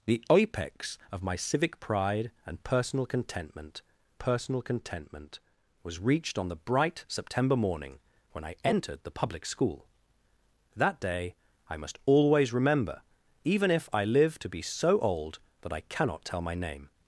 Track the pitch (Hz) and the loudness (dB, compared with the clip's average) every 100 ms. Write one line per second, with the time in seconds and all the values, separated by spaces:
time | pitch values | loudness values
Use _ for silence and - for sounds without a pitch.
0 | - 113 - 170 220 - 71 _ - - | 2 0 6 4 6 -2 -6 _ -12 -12
1 | - 95 92 90 - 147 160 - - 104 | -12 -8 -4 -4 -2 0 0 -4 -2 0
2 | 98 104 117 _ - 82 - 127 120 135 | 0 -2 -4 _ -14 -12 -2 0 0 -4
3 | 127 127 - 95 78 78 76 - _ _ | -2 -4 -4 -8 -10 -14 -16 -16 _ _
4 | _ _ - 120 - 131 - 123 - 85 | _ _ -2 -2 -2 -6 -2 -6 -4 -10
5 | 71 76 73 - _ _ _ _ 87 82 | -10 -16 -16 -20 _ _ _ _ -12 -2
6 | 107 160 - - 90 85 - 131 160 - | 2 2 0 -4 -4 -6 0 0 0 -4
7 | - - - - 131 131 101 82 69 65 | -10 -10 -4 0 2 2 2 -2 -8 -14
8 | _ _ _ 85 80 - - 196 - 71 | _ _ _ -10 -10 -2 0 0 -2 -10
9 | - - 120 82 - - 120 71 - _ | -12 -4 -4 -4 -10 -2 -2 -2 -16 _
10 | _ _ _ _ _ _ _ 104 165 160 | _ _ _ _ _ _ _ 0 0 0
11 | 95 87 90 - _ _ _ 80 73 - | -4 -4 -6 -10 _ _ _ -10 -10 -4
12 | - 143 147 147 131 123 135 151 104 67 | 6 6 8 6 4 2 2 2 0 -6
13 | _ _ _ _ 156 202 196 165 - 107 | _ _ _ _ 0 2 4 2 2 0
14 | 104 131 160 - - 85 - - 160 208 | 4 6 4 2 -8 -6 -8 0 2 4
15 | 107 85 78 - _ _ - 78 - - | 2 0 -4 -10 _ _ -8 -8 -8 -2
16 | 135 80 - 90 85 87 85 71 71 _ | -2 -2 -6 -4 -4 -4 -6 -8 -14 _